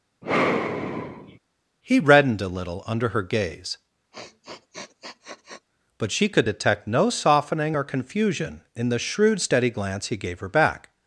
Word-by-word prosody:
He 260 Hz, +1 st, +3 dB
reddened 145 Hz, -, +6 dB
a 95 Hz, -, -4 dB
little 90 Hz, 0 st, -8 dB
under 115 Hz, +1 st, -2 dB
her 110 Hz, -4 st, -2 dB
gaze, 90 Hz, -, -4 dB, 2.2 s
but 110 Hz, -4 st, -5 dB
she 210 Hz, +1 st, +2 dB
could 195 Hz, -, +3 dB
detect 105 Hz, -1 st, -1 dB
no 120 Hz, -, +2 dB
softening 155 Hz, -7 st, +1 dB
or 140 Hz, -, -1 dB
confusion 140 Hz, -, -4 dB
in 120 Hz, +1 st, -3 dB
the 120 Hz, -, 0 dB
shrewd 210 Hz, -, +1 dB
steady 125 Hz, -7 st, +2 dB
glance 100 Hz, -3 st, -6 dB
he 120 Hz, -, -4 dB
gave 90 Hz, -3 st, -9 dB
her 95 Hz, -, -9 dB
back. -, -, +1 dB
120 Hz, 130 wpm, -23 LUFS, 100-155 Hz, 2.2 s, reddened